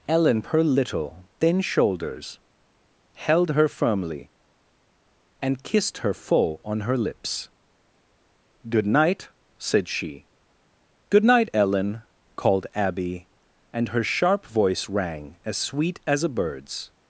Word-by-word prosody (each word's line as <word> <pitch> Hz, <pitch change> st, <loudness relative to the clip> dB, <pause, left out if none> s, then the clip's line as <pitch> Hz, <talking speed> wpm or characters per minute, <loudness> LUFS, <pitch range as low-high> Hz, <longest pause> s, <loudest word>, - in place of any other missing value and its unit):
Ellen 155 Hz, -8 st, +4 dB
her 160 Hz, 0 st, +3 dB
little, 105 Hz, -, -1 dB
thin 170 Hz, +3 st, +3 dB
shoulders, 95 Hz, -, -1 dB, 0.7 s
held 165 Hz, +1 st, +2 dB
her 155 Hz, +1 st, +4 dB
firmly, 90 Hz, -, -2 dB, 1.1 s
and 135 Hz, 0 st, -2 dB
kissed 210 Hz, -1 st, 0 dB
her 100 Hz, -4 st, -1 dB
full 80 Hz, -1 st, 0 dB
on 105 Hz, 0 st, -3 dB
her 125 Hz, +5 st, 0 dB
lips. 115 Hz, -, -4 dB, 1.2 s
"Good 110 Hz, -3 st, +1 dB
night," 155 Hz, -, +3 dB, 0.3 s
said -, -, +1 dB
she. -, -, -5 dB, 0.8 s
"Good 205 Hz, +1 st, +6 dB
night, 240 Hz, -1 st, +6 dB
Ellen," 100 Hz, +1 st, +1 dB, 0.3 s
called 95 Hz, -1 st, +1 dB
Abby, 90 Hz, -3 st, -3 dB, 0.5 s
and 120 Hz, 0 st, -1 dB
her 120 Hz, -1 st, 0 dB
sharp 180 Hz, -, +2 dB
voice 110 Hz, -4 st, +1 dB
rang 85 Hz, -6 st, -5 dB
as 105 Hz, -2 st, -4 dB
sweet 155 Hz, +6 st, -2 dB
as 145 Hz, +2 st, +2 dB
a 170 Hz, -, +1 dB
bird's. 70 Hz, -, -5 dB
115 Hz, 120 wpm, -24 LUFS, 95-155 Hz, 1.2 s, Good